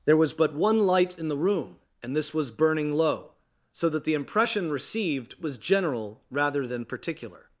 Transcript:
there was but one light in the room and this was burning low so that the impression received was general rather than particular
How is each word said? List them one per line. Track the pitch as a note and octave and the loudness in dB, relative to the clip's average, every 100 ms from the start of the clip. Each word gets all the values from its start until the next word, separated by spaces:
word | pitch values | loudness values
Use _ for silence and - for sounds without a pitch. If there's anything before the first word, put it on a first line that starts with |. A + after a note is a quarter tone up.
there | - D#3 | 4 4
was | D3+ | 4
but | - D#3 | 2 0
one | D3 G#3 A3+ G3 | 2 2 4 4
light | F#3 F3+ - | 4 2 -2
in | D#3+ | -4
the | C#3+ | 0
room | F3+ G3 G2+ F2 _ _ | 0 0 -4 -14 _ _
and | A#2+ | -4
this | D3 D3+ | -2 0
was | D#3 C3+ | -2 -4
burning | G#2+ D#3 D#3 D3+ | 2 2 2 -2
low | D3 D#3+ B2 - _ _ _ _ | 0 0 0 -8 _ _ _ _
so | - E3 | -2 0
that | D3+ | 0
the | D#3 | 0
impression | D3+ C3+ G#3+ A3+ G#3 E3+ | -2 0 0 2 0 -2
received | C#3 - A3+ F#3+ C3+ A#2 - | -2 -2 -2 -2 -4 -6 -8
was | D#3+ C3 | -8 -6
general | - G3 F3 A#2+ G#2+ A2 _ | 0 0 2 -2 -6 -12 _
rather | C3 D3 C#3+ | -2 0 0
than | B2 A#2+ | -4 -6
particular | A#2 B2 - D3+ G#2+ F2 _ _ | -6 -6 -6 -6 -12 -16 _ _